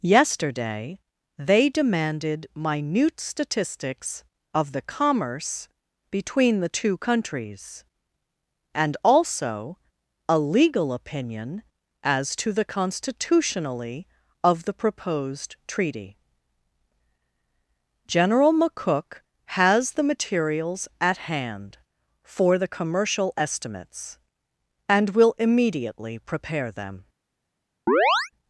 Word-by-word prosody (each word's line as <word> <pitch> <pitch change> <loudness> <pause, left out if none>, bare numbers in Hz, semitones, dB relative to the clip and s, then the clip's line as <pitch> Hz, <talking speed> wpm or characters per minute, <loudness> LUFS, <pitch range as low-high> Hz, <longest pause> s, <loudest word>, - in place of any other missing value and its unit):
Yesterday 155 - +2 0.4
they 200 - +5
demanded 160 - -1
minute 155 - 0
statistics 175 - -5 0.3
of 155 -2 -1
the 135 - -5
commerce 215 - -2 0.4
between 220 +3 +2
the 170 -2 -2
two 200 -1 -1
countries, 140 - -4 0.9
and 150 -1 0
also 170 - +2 0.5
a 160 0 +4
legal 170 - +3
opinion 125 - -8 0.4
as 135 -1 +1
to 220 - -2
the 215 +1 0
constitutionally 185 - -2 0.4
of 175 -1 +4
the 205 - -3
proposed 150 - -4
treaty. 110 - -4 1.9
General 230 - +5
McCook 325 0 0 0.2
has 200 +7 +4
the 305 - -1
materials 175 - -1
at 180 +1 +2
hand 115 -11 -7 0.5
for 185 -1 +2
the 190 0 -2
commercial 185 +3 -1
estimates, 110 - -5 0.7
and 205 +1 +4
will 230 +2 +6
immediately 155 - 0
prepare 150 -1 -5
them. 95 -2 -12
170 Hz, 85 wpm, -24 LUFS, 135-220 Hz, 1.9 s, will